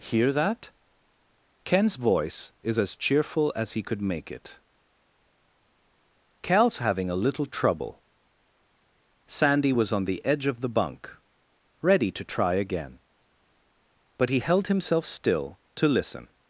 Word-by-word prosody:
"Hear 120 +4 +1
that?" 195 - -1 0.9
Ken's 200 +3 +3
voice 120 -2 0
is 115 0 -1
as 100 -4 0
cheerful 150 +1 +1
as 110 0 -4
he 110 - -3
could 110 -1 -5
make 95 -6 -4
it. - - -14 1.8
"Cal's 215 +6 +4
having 95 -6 -1
a - - -2
little 135 - 0
trouble." - - -2 1.2
Sandy 145 -2 +3
was 115 -5 +1
on 100 -2 0
the 95 -1 -4
edge 140 0 +1
of 130 -4 -1
the 130 - -2
bunk, 110 - -3 0.7
ready 185 - +4
to - - -8
try 90 0 0
again. 90 -9 -4 1.2
But 125 -1 +1
he 135 - +3
held 180 +8 +1
himself 175 -5 +1
still 70 - -1 0.2
to - - +3
listen. - - -1
125 Hz, 130 wpm, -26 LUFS, 100-155 Hz, 1.8 s, Cal's